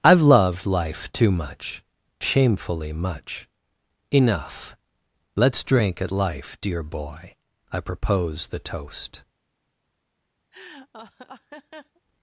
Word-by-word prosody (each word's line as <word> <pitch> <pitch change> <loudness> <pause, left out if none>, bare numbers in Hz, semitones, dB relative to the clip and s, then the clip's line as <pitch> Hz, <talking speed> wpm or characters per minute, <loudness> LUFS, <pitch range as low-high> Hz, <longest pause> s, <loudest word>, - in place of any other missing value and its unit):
I've 175 0 +9
loved 95 -12 +6
life 90 -5 -2
too 115 - +4
much, 85 -6 -5 0.4
shamefully 95 - +1
much. 85 0 -7 0.6
Enough! 115 - +1 0.6
Let's 125 +5 +4
drink 105 -10 +2
at 95 -1 -3
life, 90 -6 -3
dear 85 -4 -3
boy, 75 +3 -11 0.4
I - - -3
propose 85 -5 -2
the - - -8
toast. - - -8
95 Hz, 90 wpm, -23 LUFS, 80-110 Hz, 0.6 s, I've